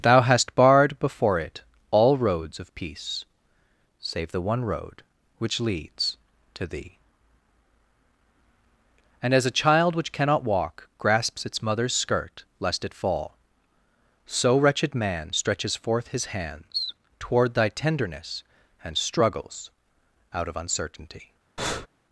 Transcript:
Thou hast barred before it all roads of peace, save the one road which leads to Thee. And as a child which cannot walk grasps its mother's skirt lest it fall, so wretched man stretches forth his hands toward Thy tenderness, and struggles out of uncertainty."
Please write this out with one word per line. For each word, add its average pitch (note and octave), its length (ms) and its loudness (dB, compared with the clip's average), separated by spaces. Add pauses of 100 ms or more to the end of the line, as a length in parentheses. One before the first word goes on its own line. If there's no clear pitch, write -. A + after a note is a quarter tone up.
Thou B2 200 8
hast A#2+ 340 2
barred C#3 440 6
before G#2+ 400 0
it - 220 -10 (300)
all A#2+ 260 6
roads F2 420 0
of - 140 -14
peace, - 520 -10 (760)
save - 320 -8
the F#2 100 -4
one A2+ 240 -2
road - 380 -6 (340)
which - 220 -4
leads G2 580 -4 (380)
to G2 100 -6
Thee. E2 320 -12 (2250)
And B2+ 100 0
as C3 140 4
a B2+ 60 0
child E3 440 4
which E3 160 -6
cannot D3 320 0
walk F#2+ 540 -2
grasps - 480 0
its - 160 -8
mother's A2+ 320 -2
skirt - 520 -4 (140)
lest F2+ 240 -2
it G2 120 -8
fall, D#2 420 -4 (880)
so B2+ 320 2
wretched C#3+ 380 2
man F2 380 -2
stretches - 420 -2
forth A#2 320 -4
his - 180 -6
hands - 680 -8 (260)
toward A#2+ 340 0
Thy A2 160 2
tenderness, B2 720 -4 (400)
and E2 140 -6
struggles - 720 -2 (640)
out E2+ 140 -4
of D#2+ 100 -8
uncertainty." - 760 -8 (800)